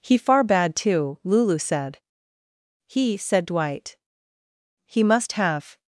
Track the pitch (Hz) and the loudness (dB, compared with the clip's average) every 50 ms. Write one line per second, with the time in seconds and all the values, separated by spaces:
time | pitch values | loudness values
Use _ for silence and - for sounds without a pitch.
0 | _ - 254 233 - - 262 277 269 208 202 180 175 170 156 - - 214 185 160 | _ 2 0 2 4 2 2 2 4 2 2 2 2 0 -2 -2 -2 0 0 0
1 | 147 139 143 _ _ 180 202 226 240 208 170 156 - - 170 147 139 135 - _ | -2 -2 -6 _ _ 0 2 2 2 2 0 -2 -2 -4 -4 -4 -4 -8 -12 _
2 | _ _ _ _ _ _ _ _ _ _ _ _ _ _ _ _ _ _ - 262 | _ _ _ _ _ _ _ _ _ _ _ _ _ _ _ _ _ _ -4 -2
3 | 262 240 202 190 - - 208 185 175 - 175 170 156 147 143 - _ - - _ | 0 0 -2 -4 -4 -2 -2 -2 -2 -2 -4 -4 -2 -4 -6 -8 _ -18 -20 _
4 | _ _ _ _ _ _ _ _ _ _ _ _ _ _ _ _ _ _ - 233 | _ _ _ _ _ _ _ _ _ _ _ _ _ _ _ _ _ _ 0 0
5 | 220 208 220 240 - - - 214 196 170 156 147 - - - _ _ _ _ | 2 4 2 2 0 -4 -4 -2 -2 -2 -2 -4 -8 -12 -20 _ _ _ _